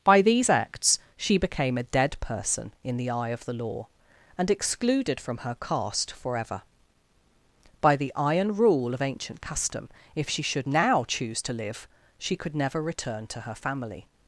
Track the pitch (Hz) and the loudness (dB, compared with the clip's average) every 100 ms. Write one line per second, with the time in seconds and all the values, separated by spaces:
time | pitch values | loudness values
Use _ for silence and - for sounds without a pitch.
0 | - 196 196 240 247 139 107 - - - | 8 8 8 4 4 2 2 -2 2 2
1 | - - - 196 180 - 135 123 120 131 | -2 -10 2 2 2 0 0 0 0 2
2 | 139 - - 107 101 - 110 _ 127 123 | 2 0 -6 -4 -2 -4 -6 _ -6 -4
3 | 123 120 117 120 - 120 117 110 113 _ | -2 -2 -4 -6 -6 -6 -6 -6 -10 _
4 | _ _ _ - 185 202 - - 240 269 | _ _ _ -4 0 0 0 0 2 2
5 | 254 127 - 117 123 120 - 147 104 - | 0 -4 -4 -6 -6 -8 -2 -2 -2 -4
6 | - - 127 120 113 98 _ _ _ _ | -6 -6 -4 -4 -4 -8 _ _ _ _
7 | _ _ _ _ _ _ - _ 156 143 | _ _ _ _ _ _ -20 _ 4 4
8 | 139 - 143 170 208 202 233 151 120 131 | 0 0 2 2 0 4 4 4 0 -2
9 | 139 - - - - 151 - - - - | -4 -4 -10 -12 -8 -6 -4 -6 -10 -20
10 | - - 143 - 147 147 135 147 - 131 | -10 -6 -4 -4 -2 -2 0 2 4 2
11 | 113 - 117 113 - 117 107 113 - _ | 0 -4 -4 -6 -6 -6 -6 -8 -14 _
12 | _ _ - 180 165 151 135 160 156 170 | _ _ -6 -4 -4 -2 0 0 -4 -4
13 | - 107 110 120 113 107 139 139 117 90 | -6 -8 -8 -10 -10 -8 -6 -6 -6 -10
14 | - _ | -16 _